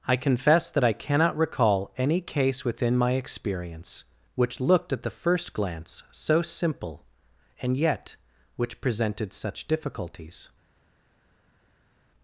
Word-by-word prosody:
I 130 - +5
confess 135 +5 +4
that 145 - +2
I 120 -2 +5
cannot 150 +8 +2
recall 110 -11 +2
any 150 +8 +1
case 135 -6 0
within 120 0 +1
my 125 0 +3
experience 90 -10 -4 0.3
which 125 0 0
looked 165 +2 +4
at 120 -3 -3
the - - -3
first 175 0 0
glance 85 -6 -5
so 155 +1 +2
simple 165 - -2 0.6
and 125 +1 +1
yet 155 +2 0 0.4
which 120 0 -4
presented 110 -4 -1
such 105 - -4
difficulties." 90 - -5
125 Hz, 125 wpm, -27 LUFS, 105-150 Hz, 0.6 s, I